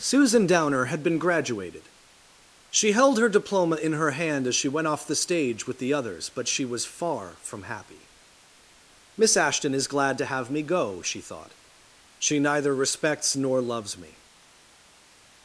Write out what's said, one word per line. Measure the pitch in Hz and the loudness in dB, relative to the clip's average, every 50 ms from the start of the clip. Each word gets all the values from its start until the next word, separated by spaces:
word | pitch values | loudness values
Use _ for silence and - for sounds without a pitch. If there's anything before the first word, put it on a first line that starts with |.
Susan | - - 247 277 285 240 208 240 202 | 0 2 4 4 4 6 6 4 6
Downer | 165 180 170 156 147 139 131 127 | 6 4 4 4 2 0 0 0
had | 120 165 160 143 | -2 -2 -2 -2
been | 170 165 151 | 0 0 0
graduated. | 156 180 175 160 135 123 120 101 92 85 80 78 - - - - - - - - - - - - - - - - - - | 0 0 0 0 0 -2 -4 -6 -6 -10 -12 -16 -20 -20 -20 -20 -20 -20 -20 -20 -20 -20 -20 -20 -20 -20 -20 -20 -16 -4
She | - - 214 214 196 | -2 2 2 4 6
held | 226 269 277 269 214 | 6 6 6 6 4
her | 233 | 2
diploma | 233 185 208 - - 202 190 175 165 160 | 4 4 2 0 2 0 2 2 2 0
in | 156 160 160 | 0 0 -2
her | 156 147 160 151 | 0 0 0 0
hand | 131 147 170 156 147 139 127 | 0 -2 -2 0 0 0 0
as | 127 120 | 0 0
she | - - 139 | 0 0 0
went | 135 156 160 | -2 0 0
off | 156 151 143 - | 0 -2 -2 -2
the | - 151 | -4 -2
stage | - - - 180 165 147 123 113 104 - | -2 -2 -2 0 0 0 -2 -2 -4 -6
with | - 120 | -8 -8
the | - 127 127 143 | -4 -2 -2 -2
others, | 147 123 110 90 80 - - | -2 -2 -6 -8 -10 -12 -10
but | - 131 123 | -8 -6 -4
she | - - - 139 | -4 -4 -4 -4
was | 120 120 113 - | -4 -4 -6 -6
far | - - - 170 170 151 113 98 87 - - | -8 -8 -6 -4 -4 -4 -6 -8 -12 -16 -16
from | - - - 104 95 | -14 -14 -14 -12 -10
happy. | 101 117 104 92 - 98 90 - - - - - - - - - - - - - - - - - - - - - - - | -10 -12 -12 -12 -18 -20 -20 -20 -20 -20 -20 -20 -20 -20 -20 -20 -20 -20 -20 -20 -20 -20 -20 -20 -20 -20 -20 -20 -16 2
"Miss | - 220 214 - | 2 4 4 6
Ashton | 196 160 143 135 - - 143 135 | 4 4 2 0 0 -2 0 0
is | 139 131 - | -2 -2 -2
glad | 135 143 139 135 131 123 | 0 0 2 2 0 -2
to | 139 | -2
have | 110 131 131 123 117 | -4 -4 -6 -4 -4
me | 143 156 | -4 -6
go," | 151 143 180 180 143 104 95 87 | -2 -2 0 0 0 -2 -4 -8
she | 82 - - 101 | -8 -8 -8 -8
thought. | - - 95 80 80 - - - - - - - - - - - - - - - | -12 -12 -14 -16 -16 -20 -20 -20 -20 -20 -20 -20 -20 -20 -20 -20 -20 -20 -10 -6
"She | - - 151 | -2 0 2
neither | 147 139 147 147 147 139 143 139 | 2 2 2 2 2 2 2 2
respects | 131 139 135 - - - 156 147 - - - - | 2 0 0 0 0 0 0 0 0 -2 -2 -2
nor | 135 135 135 131 131 | 0 0 0 0 0
loves | 123 120 117 117 107 101 - | 0 -2 -4 -6 -6 -8 -12
me." | 92 85 76 - - - - - - - - - - - - - - - - - - - - - - - - - - | -14 -14 -20 -20 -20 -20 -20 -20 -20 -20 -20 -20 -20 -20 -20 -20 -20 -20 -20 -20 -20 -20 -20 -20 -20 -20 -20 -20 -20